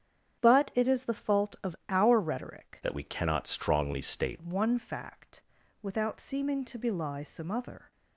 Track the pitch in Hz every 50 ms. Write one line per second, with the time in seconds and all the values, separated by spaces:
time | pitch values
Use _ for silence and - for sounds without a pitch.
0 | _ _ _ _ _ _ _ _ - 233 247 269 294 - - 247 247 254 262 240
1 | - - 220 - - - 208 202 208 - - - - 185 165 - _ - 190 185
2 | 202 233 247 220 175 156 131 131 - - - - - _ - - - - - 71
3 | 71 _ - - 90 80 78 71 - - - - - - 78 73 73 71 69 69
4 | 67 - - - - 65 55 - 160 170 175 190 214 226 247 240 - - - 123
5 | - - - _ - _ - - _ _ _ _ _ _ _ _ - 196 190 220
6 | 214 220 - - - - 269 277 277 285 285 277 262 - - 220 233 240 208 170
7 | 160 147 143 139 147 - - - 160 165 202 240 247 - 87 - - _ _ _
8 | _ _ _